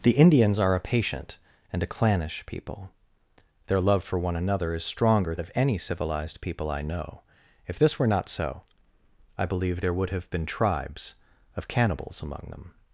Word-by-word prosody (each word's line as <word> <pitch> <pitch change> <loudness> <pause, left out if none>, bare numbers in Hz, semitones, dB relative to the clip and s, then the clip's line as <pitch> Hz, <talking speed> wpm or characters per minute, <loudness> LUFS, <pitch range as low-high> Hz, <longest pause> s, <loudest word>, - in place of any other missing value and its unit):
The 120 - +7
Indians 130 - +7
are 95 -3 +3
a 90 - +1
patient 100 +5 -2 0.3
and - - -2
a - - -3
clannish 90 -8 0
people; 95 -1 -11 0.8
their 95 - +2
love 95 -1 +3
for 95 - -3
one 90 -1 -2
another 90 -1 -1
is 85 0 -1
stronger 105 -8 +3
of 85 +4 -7
any 130 -4 +2
civilized 80 0 -1
people 80 -4 -5
I 70 0 -4
know. 80 +4 -7 0.5
If - - -8
this 155 0 +4
were 130 - +3
not 100 -5 +1
so, - - +1 0.7
I - - 0
believe 90 -1 -2
there 90 -2 -1
would 95 0 -2
have 90 -2 -6
been 80 -3 -4
tribes - - -2 0.4
of - - -8
cannibals 115 -7 -1
among - - -10
them. - - -16
95 Hz, 175 wpm, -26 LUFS, 85-105 Hz, 0.8 s, The